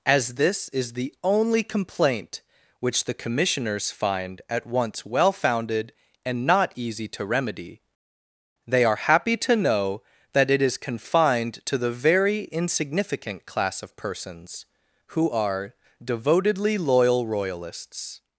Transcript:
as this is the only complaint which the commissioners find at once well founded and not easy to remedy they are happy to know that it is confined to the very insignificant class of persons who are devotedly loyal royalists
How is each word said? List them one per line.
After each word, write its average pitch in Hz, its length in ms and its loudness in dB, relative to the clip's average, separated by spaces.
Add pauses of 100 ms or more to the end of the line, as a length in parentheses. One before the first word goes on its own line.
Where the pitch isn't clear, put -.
as 123 300 2
this 160 340 0
is 123 240 -4
the 123 200 -6 (100)
only 220 400 2
complaint 156 800 -2 (380)
which - 260 -2
the 123 80 -4
commissioners 120 800 -2
find 95 580 -4
at 117 160 -4
once 117 400 -2
well 143 260 4
founded 113 640 -2 (320)
and 123 200 -2
not 180 300 2
easy 113 340 -6
to - 160 -6
remedy 98 560 -4 (880)
they 123 160 4
are 110 120 4
happy 170 420 4
to 233 180 2
know 107 460 0 (320)
that 135 160 4
it 139 120 2
is 135 160 2
confined 120 880 0
to 143 120 -4
the 120 140 0
very 185 540 2
insignificant 156 1000 -4
class - 380 -2
of 98 120 -16
persons 90 720 -10 (420)
who 160 220 0
are 101 460 -2 (280)
devotedly 180 720 2
loyal 123 500 4
royalists 95 960 -6 (160)